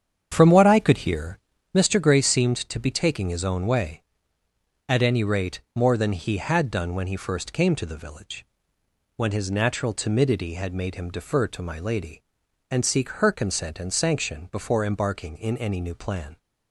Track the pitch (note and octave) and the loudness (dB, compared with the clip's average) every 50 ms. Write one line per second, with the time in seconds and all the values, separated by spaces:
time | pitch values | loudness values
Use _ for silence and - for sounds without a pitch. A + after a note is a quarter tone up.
0 | _ _ _ _ _ _ - - E3 E3 E3+ F#3+ G3 G3+ G#3+ A3 - - C3+ - | _ _ _ _ _ _ 6 8 8 10 10 10 10 8 6 6 6 4 2 4
1 | - - F2 D#2 D#2+ E2 F#2+ - _ _ _ _ _ _ - F#3 F#3 - - G#3 | 2 -2 -2 -2 -4 -8 -12 -14 _ _ _ _ _ _ 2 2 2 4 0 2
2 | D3+ D3+ C#3 C#3 C3 - - C3 B2 B2 B2 - - _ - A2+ A2+ C3+ - - | 4 6 6 6 4 2 2 2 2 2 2 -2 -4 _ -8 -4 -4 -2 -2 0
3 | - E3+ D3 - G2 F2+ F2 E2 F2+ F#2+ F#2 F2+ F2+ G#2+ B2+ B2 G2 D#2 D#2 - | 0 0 0 0 -4 -4 -2 -2 -2 -2 0 0 0 0 0 0 -2 -4 -8 -16
4 | _ _ _ _ _ _ _ _ _ _ _ _ _ _ _ _ _ - C3 A#2+ | _ _ _ _ _ _ _ _ _ _ _ _ _ _ _ _ _ -2 0 2
5 | B2 A#2+ B2 A#2 G#2+ G2+ G#2 G2+ F#2 F2+ - - _ _ _ A#2+ A#2+ B2+ B2 G#2+ | 2 2 2 0 0 0 0 0 -2 -4 -6 -10 _ _ _ 2 2 2 4 2
6 | A2 G#2 G2 F2 - - G#2+ F#2+ - - G#3 F3 D3+ A2+ - F#2+ E2+ F2 F2+ F#2+ | 2 0 -2 -2 -2 -4 -4 -4 -2 0 0 0 0 0 -2 -4 -4 -2 -4 -4
7 | F#2 F#2 F#2+ F#2 - - F#2 F2 - - - - E3+ F#3 E3 - - E2 D#2+ D2 | -4 -4 -6 -6 -4 -6 -6 -6 -6 -8 -2 0 2 2 2 0 -2 -8 -8 -12
8 | - E2 D2+ F2 - _ - - - _ _ _ _ _ _ _ _ _ _ _ | -12 -16 -16 -18 -16 _ -16 -18 -18 _ _ _ _ _ _ _ _ _ _ _
9 | _ _ _ - A#2 A2 G2+ G#2+ G2 F#2+ G2 G#2 A2 B2 - - - A#2 G#2+ - | _ _ _ -4 -2 -2 0 -2 -2 -2 0 0 0 0 0 -2 -4 -4 -4 -4
10 | - A2 G#2+ A#2+ C3+ C3+ A2+ F#2+ F#2 E2+ E2+ F2 G2 F#2 F2+ F#2 F#2 F#2+ F#2 - | -2 0 2 2 2 2 2 -2 -2 -8 -6 -6 -6 -6 -4 -4 -4 -4 -6 -6
11 | F2 F2 F2 F2 - - - C#3 A2+ F#2 - - F2+ E2+ D#2+ D#2+ F2+ G#2+ A#2 G#2+ | -10 -8 -8 -10 -8 -2 -2 0 0 -2 -4 -8 -10 -8 -8 -8 -6 -4 -4 -4
12 | F2+ D#2+ - _ _ _ _ _ _ _ _ _ _ _ C3 B2+ B2 - - C#3 | -6 -8 -16 _ _ _ _ _ _ _ _ _ _ _ -2 -2 -2 0 0 0
13 | B2 - - - - G#3+ G3 - A#2 F#2+ - - F2+ - - - F2+ F#2 - - | -2 -2 -2 0 0 0 2 0 -4 -4 -2 -4 -6 -8 -8 -8 -8 -4 -2 -2
14 | - E3 D#3 - - - - D2+ F2 F#2 - G#2+ - - A#2+ A2 G#2 G#2 G#2 - | 0 0 0 0 -2 -8 -8 -12 -14 -10 -10 -10 -4 -2 -2 0 0 -2 -2 0
15 | G#2 G2 F#2+ - - E2 D#2+ - A2 A2+ A#2+ A#2+ A#2+ G#2 G2 F2+ F2 E2+ E2 _ | -2 -2 -2 -6 -10 -14 -12 -8 -6 -6 -4 -4 -4 -4 -4 -4 -6 -6 -8 _
16 | - - G2+ F2+ D2+ D2 D#2 _ _ _ _ _ _ _ | -6 -6 -6 -6 -8 -10 -16 _ _ _ _ _ _ _